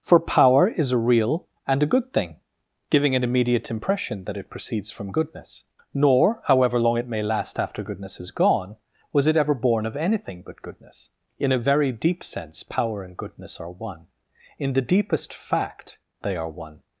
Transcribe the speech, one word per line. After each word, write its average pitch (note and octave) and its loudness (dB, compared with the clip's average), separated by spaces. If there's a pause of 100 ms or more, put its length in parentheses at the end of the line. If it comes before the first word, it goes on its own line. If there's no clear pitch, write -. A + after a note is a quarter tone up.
For - 6
power C#3+ 4
is C#3 -2
a B2+ 2
real A#2 2 (200)
and C3+ 0
a D3+ 0
good B3 0
thing, E2+ -2 (520)
giving C#3+ 4
an B2+ 2
immediate A#2+ 2
impression A2 -4
that G2+ -6
it G2 -10
proceeds - -4
from G2+ -10
goodness. - -6 (300)
Nor, C#3+ 2
however B2+ 4
long A#2 2
it A#2+ -4
may A2 -4
last G#2+ -2
after G#2 -6
goodness F#2+ -8
is - -8
gone, A2 0 (360)
was C#3+ 4
it D#3 2
ever D3 2
born A#2 0
of A2+ -4
anything D#3 -2
but - -14
goodness. - -14 (280)
In C3+ 0
a B2+ 2
very C#3 2
deep D#3+ 0
sense, - -6
power A2+ -2
and F#2 -12
goodness F#2+ -8
are E2+ -8
one. F#2 -10 (500)
In C3+ -2
the C3 4
deepest F#3 0
fact - -6 (240)
they G2 -2
are E2 -4
one. D#2 -12 (200)